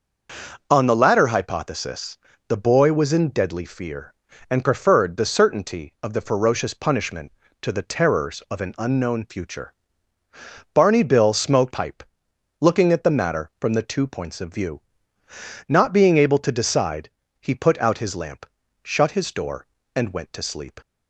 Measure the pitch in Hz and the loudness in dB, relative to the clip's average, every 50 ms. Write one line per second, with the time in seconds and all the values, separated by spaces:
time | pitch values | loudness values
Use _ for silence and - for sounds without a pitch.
0 | _ _ _ _ _ - - - - - - - _ _ 143 139 131 123 117 113 | _ _ _ _ _ -20 -18 -18 -18 -18 -20 -20 _ _ 4 4 6 4 4 6
1 | 123 156 233 233 156 117 113 101 87 - 95 82 80 - 92 - - 71 60 - | 6 4 6 4 2 2 0 -2 -2 -2 -8 -8 -8 -8 -12 -10 -10 -10 -10 -10
2 | - - - _ _ _ _ _ _ _ 117 104 - 117 120 131 139 156 156 156 | -14 -18 -20 _ _ _ _ _ _ _ -6 -2 2 2 4 4 4 4 2 0
3 | 156 135 156 165 170 143 - - 95 87 85 87 87 - - - 92 82 71 71 | 0 0 0 0 0 0 0 -2 -2 -2 -4 -10 -10 -12 -12 -12 -12 -10 -10 -12
4 | 69 - _ _ _ _ - - - _ 127 131 - 139 120 - - 196 185 127 | -14 -16 _ _ _ _ -20 -20 -6 _ -4 -2 0 0 -2 2 2 4 4 4
5 | 98 87 85 101 110 - - - 208 214 - 104 95 - - 85 76 71 _ _ | 4 0 -2 -4 -4 -2 2 2 2 2 2 -6 -10 -8 -10 -12 -12 -14 _ _
6 | - 107 107 - - - 117 101 107 113 117 - - 104 - _ - 160 143 110 | -12 -6 -6 -8 -4 -2 -2 2 2 2 2 0 -4 -8 -8 _ -2 -2 0 0
7 | 98 - - 82 73 - _ _ _ _ _ _ - 127 101 101 90 _ - - | -2 -6 -10 -12 -14 -16 _ _ _ _ _ _ -8 -6 -6 -6 -8 _ -4 0
8 | 170 160 107 82 71 71 - - - _ 104 95 98 92 - - 110 120 135 131 | 0 2 2 0 -2 -6 -10 -14 -12 _ -8 -8 -8 -10 -8 -6 -4 -2 -2 0
9 | 127 120 120 113 110 _ - 98 87 - - - 67 - _ _ _ _ _ _ | 0 -2 -4 -6 -8 _ -10 -12 -10 -10 -12 -14 -14 -16 _ _ _ _ _ _
10 | _ _ _ _ _ _ _ - - - - - _ _ _ 147 160 196 220 240 | _ _ _ _ _ _ _ -20 -20 -20 -20 -20 _ _ _ 4 4 6 4 2
11 | 208 123 135 120 107 107 104 - - - 139 127 131 127 - - 92 73 - _ | 2 4 4 4 4 4 2 0 -2 2 2 2 2 0 -2 -8 -8 -8 -8 _
12 | - _ _ _ _ _ _ _ _ _ _ _ 143 170 170 - 180 175 170 160 | -20 _ _ _ _ _ _ _ _ _ _ _ 2 2 4 4 4 4 2 2
13 | - 165 151 127 95 85 80 80 78 - _ _ - 117 113 113 110 - - 139 | 2 0 2 2 -2 -2 -4 -6 -8 -10 _ _ -4 -2 -2 -2 -4 -4 -4 -4
14 | 139 135 - - 90 85 - - 92 85 - 107 95 85 76 71 _ _ _ _ | -4 -4 -6 -10 -10 -10 -10 -12 -12 -10 -8 -6 -6 -6 -8 -12 _ _ _ _
15 | _ _ _ _ _ _ - - - - - - - - 139 175 208 - 180 202 | _ _ _ _ _ _ -20 -20 -18 -18 -20 -20 -6 2 4 4 4 4 4 4
16 | 196 185 170 151 147 139 139 143 - 147 120 120 113 - - 147 101 82 76 80 | 6 6 6 6 4 4 2 0 0 -2 -4 -2 -4 -2 -2 -2 -2 -2 -6 -8
17 | 80 - _ _ _ _ _ _ _ - 131 - - 170 160 - - 113 104 - | -12 -14 _ _ _ _ _ _ _ -6 -6 0 0 0 0 2 0 -2 0 -2
18 | 120 101 87 87 80 76 69 _ - _ _ _ _ _ _ _ _ - - - | -6 -8 -8 -8 -10 -10 -12 _ -20 _ _ _ _ _ _ _ _ -6 0 2
19 | 147 - - 202 170 - _ - 82 71 71 - - _ _ _ _ _ _ 127 | 2 2 0 -6 -6 -6 _ -6 -6 -6 -8 -10 -12 _ _ _ _ _ _ -4
20 | 120 101 90 87 80 _ - - 92 - - 76 71 69 _ - _ _ _ _ | -4 -4 -6 -10 -10 _ -14 -12 -12 -10 -10 -10 -12 -14 _ -20 _ _ _ _
21 | _ | _